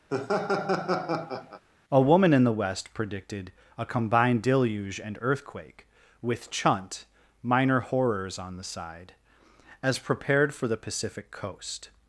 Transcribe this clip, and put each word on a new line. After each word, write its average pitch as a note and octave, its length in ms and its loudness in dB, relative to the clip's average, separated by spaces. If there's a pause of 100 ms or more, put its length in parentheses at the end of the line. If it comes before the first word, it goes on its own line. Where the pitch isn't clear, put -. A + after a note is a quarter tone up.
(1900)
A C3+ 100 6
woman E3 320 6
in C3 100 6
the B2 80 6
west G2 420 -4
predicted G2 600 -8 (240)
a A#2 80 -6
combined A#2 560 2
deluge G#2+ 640 0
and G#2 180 -10
earthquake, A2 640 -6 (380)
with A#2 260 -4
chunt G2 560 -2 (380)
minor B2+ 380 4
horrors G#2+ 580 -2
on F2+ 180 -12
the F#2 60 -12
side, E2+ 500 -12 (680)
as C3 160 0
prepared C#3+ 560 0
for B2+ 120 -4
the A2 100 0
Pacific - 520 -10
coast. - 600 -12 (180)